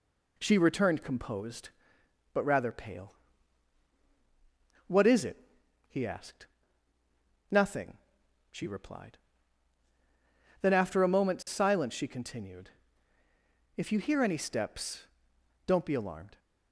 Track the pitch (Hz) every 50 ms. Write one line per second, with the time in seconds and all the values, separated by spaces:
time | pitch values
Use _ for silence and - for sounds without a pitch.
0 | _ _ _ _ _ _ _ _ - - 208 196 170 165 - - 202 185 160 143
1 | - - 135 120 - - 113 98 104 117 117 - - - _ _ _ _ _ _
2 | _ _ _ _ _ _ _ 143 110 143 143 135 123 117 107 - - 110 95 92
3 | 95 104 _ _ _ _ _ _ _ _ _ _ _ _ _ _ _ _ _ _
4 | _ _ _ _ _ _ _ _ _ _ _ _ _ _ _ _ _ - 170 196
5 | 196 226 254 214 127 95 - - - _ _ _ _ _ _ _ _ _ _ 139
6 | 123 104 85 - - - - _ - _ _ _ _ _ _ _ _ _ _ _
7 | _ _ _ _ _ _ _ _ _ _ 196 202 202 196 - 110 - - - -
8 | _ _ _ _ _ _ _ _ _ _ - - - 104 101 95 - - 90 90
9 | 90 110 - _ _ _ _ _ _ _ _ _ _ _ _ _ _ _ _ _
10 | _ _ _ _ _ _ _ _ _ _ _ _ - 190 190 185 190 185 - 190
11 | 185 180 185 196 196 190 180 - - - - - 202 196 202 180 143 117 - -
12 | 147 123 - 131 120 - - 120 101 95 92 90 92 - _ _ _ _ _ _
13 | _ _ _ _ _ _ _ _ _ _ _ _ _ _ _ - 180 - 214 214
14 | - - 302 277 254 208 165 147 - - - 117 104 - - - - - - -
15 | - _ _ _ _ _ _ _ _ _ _ _ _ - 185 175 175 - 147 123
16 | 104 95 78 78 90 101 - _ _ _ _ _ _ _